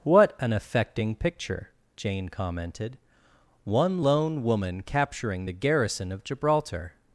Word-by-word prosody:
"What 195 Hz, +4 st, +8 dB
an 125 Hz, -4 st, 0 dB
affecting 110 Hz, +1 st, -1 dB
picture!" 170 Hz, +8 st, -4 dB, 0.3 s
Jane 95 Hz, -2 st, -4 dB
commented. 90 Hz, +7 st, -6 dB, 0.7 s
"One 165 Hz, -, +2 dB
lone 150 Hz, 0 st, +3 dB
woman 95 Hz, -5 st, 0 dB
capturing 110 Hz, -7 st, -1 dB
the 90 Hz, -, -6 dB
garrison 105 Hz, -, +1 dB
of 95 Hz, +2 st, -9 dB
Gibraltar!" 140 Hz, -, 0 dB
115 Hz, 120 wpm, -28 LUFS, 95-150 Hz, 0.7 s, What